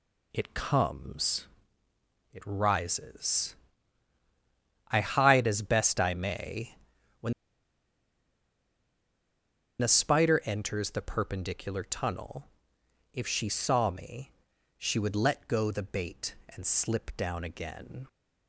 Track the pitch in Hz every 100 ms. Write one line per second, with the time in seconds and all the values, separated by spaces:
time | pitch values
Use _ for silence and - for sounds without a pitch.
0 | _ _ _ - - - - 139 90 69
1 | 65 143 - - - - _ _ _ _
2 | _ _ _ - - 98 104 95 87 -
3 | - - - - - - _ _ _ _
4 | _ _ _ _ _ _ _ _ _ 110
5 | 101 - 135 131 117 104 104 110 - -
6 | 90 87 95 - 85 92 117 - - _
7 | _ _ 117 - _ _ _ _ _ _
8 | _ _ _ _ _ _ _ _ _ _
9 | _ _ _ _ _ _ _ - 120 -
10 | - 147 165 160 - 104 - 104 101 104
11 | - - 104 95 90 - - 95 - -
12 | 123 92 - 143 - _ _ _ _ _
13 | _ 131 117 - 104 - - 127 107 92
14 | - 120 135 _ _ _ _ _ - 117
15 | 104 101 127 143 - 113 107 104 98 101
16 | 85 - - - - - 92 - - 113
17 | - - 90 87 82 - 80 - - 127
18 | 135 _ _ _